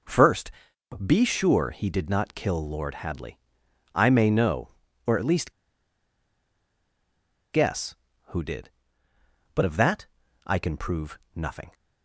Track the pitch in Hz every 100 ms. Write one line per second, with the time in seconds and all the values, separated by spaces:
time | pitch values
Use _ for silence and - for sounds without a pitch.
0 | - - 151 - - - _ _ _ 87
1 | 95 185 240 - 190 104 65 - 101 95
2 | 78 98 - - 104 85 76 76 73 -
3 | 82 69 60 - _ _ _ _ _ -
4 | 113 127 107 107 117 67 57 _ _ _
5 | - 113 120 175 - _ _ _ _ _
6 | _ _ _ _ _ _ _ _ _ _
7 | _ _ _ _ _ 156 147 - - -
8 | _ _ _ 90 78 65 50 _ _ _
9 | _ _ _ _ _ - 92 78 127 208
10 | - _ _ _ - 92 87 76 - 85
11 | 76 - _ 85 76 - - _ _ _